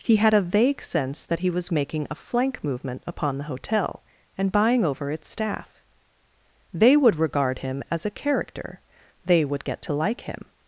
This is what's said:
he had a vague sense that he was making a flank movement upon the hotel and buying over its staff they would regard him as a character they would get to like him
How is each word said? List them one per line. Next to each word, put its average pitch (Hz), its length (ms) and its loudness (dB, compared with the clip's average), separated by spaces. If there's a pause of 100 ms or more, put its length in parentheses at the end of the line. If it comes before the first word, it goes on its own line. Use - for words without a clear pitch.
he 220 120 6
had 214 180 4
a 208 80 6
vague 214 400 2
sense 139 440 -2
that 165 160 -2
he 185 80 0
was 170 220 -2
making 151 380 -2
a 151 60 -6
flank - 480 -2
movement 131 420 -4
upon 143 320 -4
the 147 80 -6
hotel 156 580 -4 (340)
and 196 140 0
buying 226 320 2
over 143 280 -2
its 156 160 -6
staff - 540 -8 (920)
they 226 240 6
would 240 200 4
regard 143 420 0
him 135 320 -4
as 170 140 -4
a 208 120 -6
character - 640 -4 (440)
they 170 200 4
would 139 200 -6
get - 180 -4
to - 100 -4
like 165 280 -2
him - 300 -10 (160)